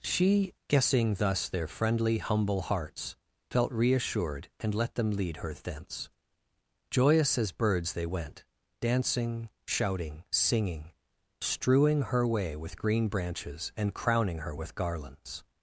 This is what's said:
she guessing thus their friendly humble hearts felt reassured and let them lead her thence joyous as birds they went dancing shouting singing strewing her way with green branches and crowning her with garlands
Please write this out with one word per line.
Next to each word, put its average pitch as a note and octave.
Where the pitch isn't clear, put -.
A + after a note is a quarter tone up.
she G3
guessing A#2+
thus G2
their E2
friendly A2+
humble G2+
hearts -
felt B2
reassured A2+
and G#2+
let A2+
them A2
lead G2
her D#2+
thence -
joyous D3
as A2+
birds F#2+
they E2+
went E2+
dancing A#2
shouting F2
singing F2
strewing C#3+
her B2
way G2+
with D#2+
green A2
branches F2
and G#2
crowning A2
her -
with D#2+
garlands D2+